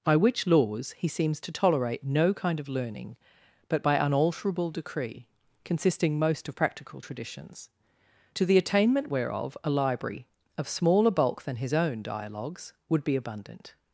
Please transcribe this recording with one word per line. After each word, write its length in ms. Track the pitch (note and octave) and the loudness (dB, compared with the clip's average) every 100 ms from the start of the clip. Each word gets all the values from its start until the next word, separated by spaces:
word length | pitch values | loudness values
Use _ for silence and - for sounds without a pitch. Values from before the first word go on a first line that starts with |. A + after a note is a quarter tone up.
By 120 | - | 4
which 320 | D#3 A3 - F#3 | 6 4 2 4
laws 480 | E3 A2 G#2+ C3 - | 4 4 -2 -8 -4
he 100 | E3 | -4
seems 320 | - D#3 D3+ | 0 0 -2
to 100 | - | -6
tolerate 540 | - F#3+ D3 B2 A#2 | 0 2 2 0 -4
no 280 | C3+ C#3+ E3+ | 0 2 2
kind 260 | G3+ F3+ D#3 | 2 -2 -2
of 120 | C#3 | -4
learning 480 | C3 A#2+ G#2 A#2+ A#2+ _ _ _ _ _ | -4 -4 -8 -12 -16 _ _ _ _ _
but 140 | D#3 | 0
by 140 | D3 C#3+ | 2 2
unalterable 760 | C#3+ C#3 D#3+ E3 G3+ F3+ E3+ | 2 2 2 0 -4 -2 -4
decree, 560 | D#3+ - D#3+ A#2 - - _ _ _ | -6 -8 -6 -6 -8 -18 _ _ _
consisting 540 | - E3+ F#3+ - D#3+ D3+ | -4 2 2 2 0 2
most 300 | D#3 D#3 - | 0 0 -6
of 80 | - | -2
practical 460 | D#3 - - C3+ | -2 -2 -14 -16
traditions, 720 | - B2+ A#2 - - - - _ _ _ _ _ _ | -12 -10 -10 -12 -16 -18 -20 _ _ _ _ _ _
to 120 | - | -4
the 120 | F3+ F#3+ | 4 4
attainment 500 | F#3 G3+ A3 C#4 C#4 | 6 4 4 2 0
whereof 500 | C3+ A#2 G#2 C3+ - | -2 -2 -4 -6 -6
a 60 | D#3 | -2
library 580 | C#3+ C3+ B2 - A2 - _ _ - | 0 0 -2 -6 -8 -14 _ _ -10
of 100 | D3 | -8
smaller 440 | - E3+ F#3+ A3+ | 0 4 4 4
bulk 320 | F3 C3 - | 4 0 0
than 140 | - A2+ | -8 -6
his 160 | B2+ | -2
own 300 | D3+ E3 A2+ | 0 0 -4
Dialogues 720 | G#2+ G#2+ G#2 G#2+ B2+ F3+ - _ _ | -6 -8 -8 -8 -8 -10 -18 _ _
would 160 | D#3+ | -2
be 100 | D3 | 0
abundant. 600 | C3+ A#2 G#2+ G2 - - _ _ | -2 -4 -10 -12 -18 -18 _ _